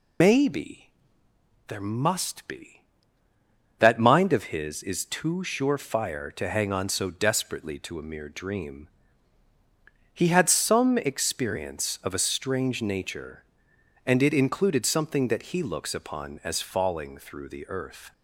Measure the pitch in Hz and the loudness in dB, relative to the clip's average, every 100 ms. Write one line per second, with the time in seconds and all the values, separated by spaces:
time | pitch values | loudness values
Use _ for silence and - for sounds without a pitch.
0 | _ _ 175 247 285 82 - - _ _ | _ _ 6 6 4 0 -8 -14 _ _
1 | _ _ _ _ _ _ - 107 101 113 | _ _ _ _ _ _ -14 -8 -4 0
2 | 151 180 - - - 65 - - _ _ | 0 0 -6 -8 -14 -14 -16 -20 _ _
3 | _ _ _ _ _ _ _ _ 113 117 | _ _ _ _ _ _ _ _ 6 8
4 | 117 151 190 127 - 80 76 78 98 90 | 6 6 6 2 0 -6 -6 -8 -6 -6
5 | - - 156 180 185 - 139 143 - 113 | -6 -6 -4 -4 -6 -2 0 -2 -2 -2
6 | 110 73 71 - 95 104 101 95 95 - | -2 -6 -8 -6 -2 0 0 0 -2 -2
7 | 95 85 104 - - 78 78 73 - 82 | -4 2 2 2 -4 -8 -8 -10 -8 -10
8 | 76 78 73 - 92 101 73 67 78 _ | -8 -10 -10 -10 -6 -4 -6 -12 -20 _
9 | _ _ _ _ _ _ _ _ - _ | _ _ _ _ _ _ _ _ -20 _
10 | _ - 175 175 180 - - 226 254 240 | _ 0 4 6 4 2 4 4 4 2
11 | 139 - - - 117 110 73 69 - - | -2 -2 -4 -2 -2 -2 -8 -6 -6 -4
12 | 95 95 - - 131 131 131 120 107 98 | -4 -2 -2 -2 -2 0 0 -2 -2 -2
13 | 92 76 65 - _ _ _ _ _ _ | -4 -10 -14 -18 _ _ _ _ _ _
14 | - 127 143 147 131 - 196 143 - 160 | 0 4 4 4 2 2 2 2 0 0
15 | 151 147 123 107 - 180 135 76 - 85 | 0 0 0 0 -2 -4 -4 -6 -6 -8
16 | - 76 71 73 85 82 - 95 92 82 | -8 -10 -10 -10 -6 -6 -4 -2 0 -2
17 | 71 67 - 73 69 69 - 95 69 - | -8 -14 -14 -14 -12 -12 -8 -8 -10 -16
18 | - _ | -20 _